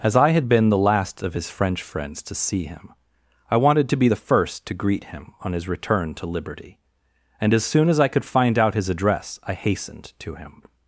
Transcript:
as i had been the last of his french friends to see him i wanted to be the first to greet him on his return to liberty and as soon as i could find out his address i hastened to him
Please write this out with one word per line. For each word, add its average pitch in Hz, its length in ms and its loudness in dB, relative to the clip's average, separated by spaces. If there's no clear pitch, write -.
as 107 120 2
i 143 160 6
had 151 180 0
been 113 200 4
the 101 100 4
last 101 420 0
of 90 140 -6
his 87 160 -8
french 92 320 -2
friends 73 400 -10
to - 100 -14
see - 320 -6
him 80 260 -16
i 113 60 2
wanted 143 320 4
to 147 80 2
be 127 120 4
the 107 100 4
first - 500 0
to - 80 -6
greet 101 300 -2
him - 360 -16
on 92 120 -4
his 87 140 -4
return 87 480 -2
to - 120 -10
liberty - 520 -10
and 107 120 2
as 110 120 2
soon 156 240 2
as 156 100 2
i 143 80 6
could 131 180 0
find 120 340 2
out 107 160 2
his 95 140 -2
address 92 540 -2
i 98 120 -6
hastened - 680 -6
to - 160 -12
him - 260 -20